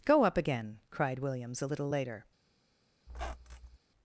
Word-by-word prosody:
"Go 290 -2 +9
up 185 -2 +3
again," 115 -10 0
cried 135 -5 0
Williams 125 -2 -4
a 140 - -1
little 145 0 -2
later. 130 -7 -2
140 Hz, 120 wpm, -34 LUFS, 125-150 Hz, -, Go